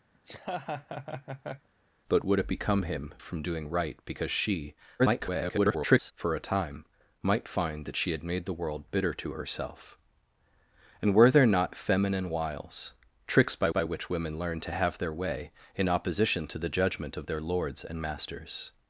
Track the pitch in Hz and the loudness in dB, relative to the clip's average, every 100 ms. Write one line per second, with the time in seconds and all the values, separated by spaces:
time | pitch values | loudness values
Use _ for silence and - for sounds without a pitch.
0 | _ _ - - - 180 139 143 - 151 | _ _ -18 -12 -6 -6 -6 -8 -8 -10
1 | 143 156 - 139 143 135 _ _ _ _ | -8 -12 -10 -10 -10 -12 _ _ _ _
2 | _ 90 90 95 - 92 - 101 85 76 | _ 2 4 2 2 -2 2 2 0 -4
3 | 73 - - 82 87 82 76 87 82 67 | -6 -12 -8 -6 -4 -4 -2 -2 -2 -6
4 | - - 80 - - 90 73 - - - | -10 -6 -2 -2 0 -2 -4 -12 -20 2
5 | 123 107 - 180 90 101 98 80 73 127 | 2 2 0 -2 0 4 4 2 4 4
6 | - - 85 78 - 101 78 73 - _ | 4 -4 -2 -2 0 0 0 -6 -14 _
7 | _ _ 95 101 - - 82 76 73 - | _ _ 0 0 0 0 0 -2 -6 -2
8 | - 78 82 90 87 85 82 73 73 98 | -2 -2 -2 -2 -2 -4 -4 -4 -2 0
9 | 92 78 76 71 73 - - - - - | 0 -2 -6 -6 -4 -4 -4 -8 -20 -20
10 | _ _ _ _ _ _ _ _ - - | _ _ _ _ _ _ _ _ -20 -2
11 | 104 98 120 143 127 92 90 - - 95 | 4 8 8 8 6 4 2 -4 0 2
12 | 98 98 92 82 80 76 - - - _ | 2 0 -2 -2 -2 -4 -8 -10 -10 _
13 | _ _ - - - - 90 87 82 82 | _ _ 2 4 4 2 2 2 0 -4
14 | - 85 82 78 87 82 87 90 90 - | -2 -2 -2 -4 -4 -4 -4 -2 -2 0
15 | 85 78 90 65 - _ - - 92 87 | -6 -2 -4 -4 -8 _ -12 -2 2 2
16 | - 80 110 - 78 - 80 90 92 - | 0 2 2 2 -4 -4 -2 0 0 0
17 | 80 - 76 80 78 90 78 - - 82 | -8 -8 -6 -4 -2 -2 -2 -4 -6 -6
18 | 78 78 - 82 78 - - _ | -6 -4 -6 -8 -8 -8 -8 _